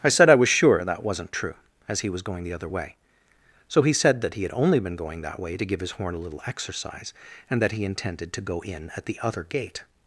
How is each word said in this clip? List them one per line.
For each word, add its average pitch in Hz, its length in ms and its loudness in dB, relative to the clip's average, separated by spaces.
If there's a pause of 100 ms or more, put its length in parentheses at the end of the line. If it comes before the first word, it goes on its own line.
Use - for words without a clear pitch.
I 143 60 6
said 165 200 8
I 151 60 12
was 123 140 6
sure 104 340 6
that 90 200 -4
wasn't 90 280 -4
true, - 240 -6 (320)
as 104 120 -4
he 107 100 -4
was 90 120 -6
going 90 220 -8
the 87 100 -6
other 85 160 -8
way. 85 280 -6 (720)
So 160 140 6
he 147 120 4
said 131 280 4
that 110 120 -4
he 104 80 -6
had 90 100 -2
only 151 280 4
been 90 160 -4
going 80 260 -8
that 78 180 -10
way 90 180 -6
to 98 100 -4
give 92 140 -2
his 90 120 -6
horn 90 220 -4
a 85 40 -6
little 82 280 -10
exercise, - 680 -10 (380)
and 123 100 0
that 107 120 2
he 110 120 -4
intended 90 480 -4
to - 80 -8
go 92 200 -4
in 80 360 -10
at - 100 -8
the 110 160 -6
other 107 220 -4
gate. - 380 -8 (240)